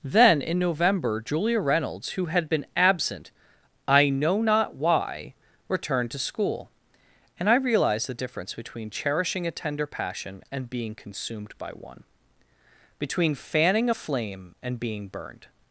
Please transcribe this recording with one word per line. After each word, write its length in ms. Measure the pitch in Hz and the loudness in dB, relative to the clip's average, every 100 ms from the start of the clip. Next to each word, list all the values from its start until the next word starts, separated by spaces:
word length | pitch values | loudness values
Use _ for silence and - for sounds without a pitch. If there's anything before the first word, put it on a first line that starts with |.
Then 380 | 135 185 233 151 | 2 6 8 6
in 160 | - 175 | 2 0
November, 640 | 180 151 175 202 123 110 | 0 2 2 2 0 -2
Julia 380 | 110 151 220 233 | -2 0 2 0
Reynolds, 500 | 143 160 123 87 - | 2 2 0 -4 -6
who 160 | - | -4
had 240 | 170 175 156 | 0 0 0
been 160 | 151 - | -2 -2
absent, 560 | - 185 185 - 85 - _ _ _ _ _ - | 2 4 4 -2 -6 -12 _ _ _ _ _ 4
I 220 | 139 143 | 6 6
know 320 | 135 151 202 | 2 2 2
not 340 | 220 214 - | 2 2 0
why, 580 | 131 156 160 - 73 101 - _ _ _ | -2 2 2 2 -6 -12 -16 _ _ _
returned 440 | 185 - 131 120 | -4 0 0 0
to 80 | 135 | -4
school; 520 | - - 196 110 - _ _ _ _ _ _ - | -6 -2 -2 -2 -8 _ _ _ _ _ _ -2
and 100 | 190 | 2
I 60 | |
realized 520 | 254 262 220 131 107 - | 4 4 4 4 2 -2
the 60 | |
difference 400 | 120 127 - 90 | -4 -6 -6 -8
between 340 | - 110 117 107 | -10 -10 -8 -8
cherishing 560 | - 147 151 175 185 | -4 0 0 -2 -2
a 60 | 170 | -4
tender 340 | - 156 147 | -4 -6 -4
passion 580 | 147 - 92 - 95 95 - | -4 -4 -4 -6 -10 -12 -8
and 180 | 135 123 | -8 -4
being 260 | 123 113 | -4 -4
consumed 580 | 107 101 104 - 110 104 - | -8 -12 -10 -8 -8 -10 -10
by 120 | 87 | -10
one, 340 | 80 - 62 - _ _ _ _ _ _ _ _ _ | -10 -14 -16 -20 _ _ _ _ _ _ _ _ _
between 360 | 147 - 165 | -4 0 2
fanning 560 | 143 - 156 165 208 240 | 0 -2 2 4 4 0
a 40 | |
flame 640 | 226 - 135 107 98 90 - | -2 -2 -2 -2 -6 -12 -10
and 180 | 123 120 | -6 -4
being 280 | 117 107 101 | -4 -4 -6
burned. 400 | 95 80 110 - _ _ | -10 -10 -14 -20 _ _